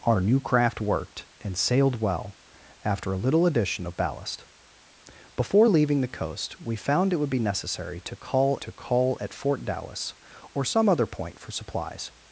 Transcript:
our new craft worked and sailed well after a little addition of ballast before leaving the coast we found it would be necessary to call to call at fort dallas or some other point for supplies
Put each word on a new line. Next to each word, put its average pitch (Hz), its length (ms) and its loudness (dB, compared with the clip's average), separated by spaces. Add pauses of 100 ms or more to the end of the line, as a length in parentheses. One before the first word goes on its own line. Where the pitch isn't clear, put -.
our 113 160 4
new 107 200 4
craft 120 420 0
worked 95 460 -2 (140)
and 95 140 -6
sailed 127 460 2
well 92 340 -2 (480)
after 101 280 -2
a 95 60 0
little 135 280 2
addition 120 400 0
of 87 100 -8
ballast - 500 -6 (880)
before 208 340 4
leaving 147 340 4
the 127 60 0
coast - 540 -8
we 117 140 -4
found 175 380 2
it 175 40 0
would 147 120 0
be 135 100 0
necessary 87 640 -4
to - 140 -10
call 135 440 0
to - 160 -10
call 127 500 0
at 104 120 -6
fort 139 320 -2
dallas 87 500 -6 (380)
or 139 120 -2
some 220 240 2
other 143 160 4
point - 340 -10
for - 120 -14
supplies - 600 -8 (200)